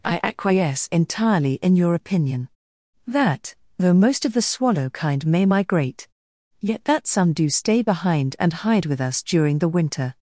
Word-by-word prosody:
I 170 - -1
acquiesce 185 -10 0
entirely 170 -4 +1
in 185 0 +4
your 175 -1 +3
opinion, 145 -7 -2 0.6
that, 275 +3 -1 0.2
though 180 -1 +3
most 225 +12 +4
of 290 - -1
the 240 0 +1
swallow 215 - 0
kind 145 0 -3
may 170 +4 +3
migrate, 185 -8 0 0.5
yet 220 +2 -4
that 300 +1 +1
some 180 -5 +2
do 155 -1 0
stay 220 - +2
behind 170 - -1
and 170 -2 +1
hide 205 -1 0
with 140 -3 -3
us 130 0 -2
during 150 -4 +1
the 170 +1 0
winter. 145 -6 -2
175 Hz, 165 wpm, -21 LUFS, 150-205 Hz, 0.6 s, in